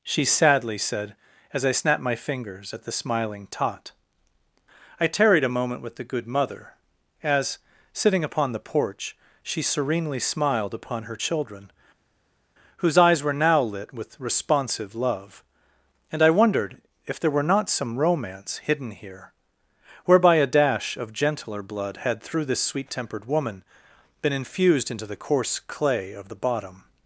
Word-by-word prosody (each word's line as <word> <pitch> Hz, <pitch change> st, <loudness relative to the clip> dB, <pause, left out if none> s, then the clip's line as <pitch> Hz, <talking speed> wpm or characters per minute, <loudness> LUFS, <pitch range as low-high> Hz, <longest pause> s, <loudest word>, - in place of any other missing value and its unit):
she 150 Hz, -, 0 dB
sadly 135 Hz, -7 st, +5 dB
said, 105 Hz, 0 st, -3 dB, 0.4 s
as 140 Hz, -2 st, -1 dB
I 135 Hz, -, +4 dB
snapped 150 Hz, +3 st, +2 dB
my 125 Hz, -2 st, -1 dB
fingers 110 Hz, -7 st, -8 dB
at 110 Hz, -, -11 dB
the 115 Hz, -, -7 dB
smiling 110 Hz, -4 st, -3 dB
tot. -, -, -4 dB, 1.1 s
I 165 Hz, -, +4 dB
tarried 190 Hz, -2 st, +5 dB
a 130 Hz, -, +3 dB
moment 125 Hz, 0 st, -3 dB
with 115 Hz, -1 st, -11 dB
the 125 Hz, -, -8 dB
good 120 Hz, -1 st, -6 dB
mother, 140 Hz, +2 st, -3 dB, 0.5 s
as, 140 Hz, -2 st, +1 dB, 0.4 s
sitting 190 Hz, -6 st, +2 dB
upon 150 Hz, -2 st, -1 dB
the 110 Hz, -, -5 dB
porch, -, -, -3 dB, 0.3 s
she -, -, -3 dB
serenely 150 Hz, -1 st, 0 dB
smiled 120 Hz, -8 st, 0 dB
upon 115 Hz, 0 st, -7 dB
her 115 Hz, 0 st, -10 dB
children, 105 Hz, -, -4 dB, 1.1 s
whose 170 Hz, 0 st, +2 dB
eyes 175 Hz, -3 st, +7 dB
were 145 Hz, -1 st, 0 dB
now 155 Hz, +1 st, +5 dB
lit 105 Hz, -1 st, -7 dB
with 115 Hz, +5 st, -11 dB
responsive 120 Hz, -4 st, 0 dB
love; 115 Hz, -5 st, -4 dB, 0.7 s
and 155 Hz, -, 0 dB
I 160 Hz, -, +9 dB
wondered 210 Hz, +5 st, +3 dB, 0.3 s
if -, -, -6 dB
there 160 Hz, -, +1 dB
were 145 Hz, 0 st, +1 dB
not 195 Hz, +8 st, +2 dB
some 120 Hz, +1 st, -1 dB
romance 125 Hz, -, -1 dB
hidden 145 Hz, -6 st, -2 dB
here, 95 Hz, -2 st, -16 dB, 0.7 s
whereby 180 Hz, -1 st, +8 dB
a 145 Hz, -3 st, +5 dB
dash 145 Hz, +1 st, +2 dB
of 115 Hz, -3 st, -8 dB
gentler 115 Hz, -6 st, -2 dB
blood 100 Hz, 0 st, -7 dB
had 115 Hz, -3 st, -3 dB
through 160 Hz, -1 st, -3 dB
this 130 Hz, -3 st, -1 dB
sweet 135 Hz, -1 st, -2 dB
tempered 110 Hz, -4 st, -7 dB
woman 120 Hz, -9 st, -2 dB, 0.6 s
been 150 Hz, -, +1 dB
infused 140 Hz, +1 st, +2 dB
into 110 Hz, -3 st, -7 dB
the 105 Hz, -1 st, -9 dB
coarse 135 Hz, -1 st, 0 dB
clay 125 Hz, -10 st, -2 dB
of 100 Hz, -1 st, -14 dB
the -, -, -12 dB
bottom. 100 Hz, -7 st, -4 dB
130 Hz, 155 wpm, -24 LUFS, 110-150 Hz, 1.1 s, I